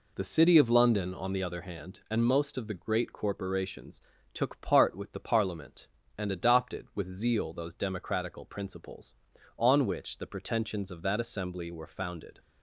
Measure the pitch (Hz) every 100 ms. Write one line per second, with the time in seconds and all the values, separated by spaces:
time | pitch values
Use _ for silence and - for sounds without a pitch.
0 | _ - 98 - 165 165 117 120 120 107
1 | 90 71 95 95 92 87 92 82 80 -
2 | _ 110 117 135 147 - 107 98 - 110
3 | 123 - 104 98 92 95 95 - 67 -
4 | _ _ _ - 135 - - 143 113 95
5 | 98 - - 113 98 85 67 - - _
6 | _ - 104 92 120 123 - 65 60 104
7 | 92 92 120 113 80 87 85 - 98 92
8 | - 95 87 - 71 - 98 - - -
9 | - - _ _ - - 120 143 113 82
10 | - - 90 95 - 113 107 104 92 87
11 | 95 107 117 - 92 90 85 82 78 -
12 | 90 87 58 - _ _